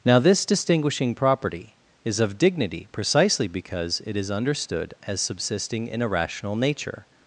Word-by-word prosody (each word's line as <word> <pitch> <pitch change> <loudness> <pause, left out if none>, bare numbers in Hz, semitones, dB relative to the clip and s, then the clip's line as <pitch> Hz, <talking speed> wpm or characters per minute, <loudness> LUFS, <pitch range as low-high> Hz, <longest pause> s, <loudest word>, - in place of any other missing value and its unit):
Now, 125 0 +7
this 190 +8 +6
distinguishing 150 - +2
property 110 -7 0 0.3
is 110 0 -1
of 100 -3 0
dignity 180 -4 +1
precisely - - +3
because 85 -1 -4
it 110 -1 -6
is 100 0 -3
understood 140 +8 -3
as - - -3
subsisting 115 0 -3
in 115 +1 -4
a 120 - 0
rational 95 +2 -3
nature. 135 +6 -3
115 Hz, 150 wpm, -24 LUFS, 100-145 Hz, 0.3 s, Now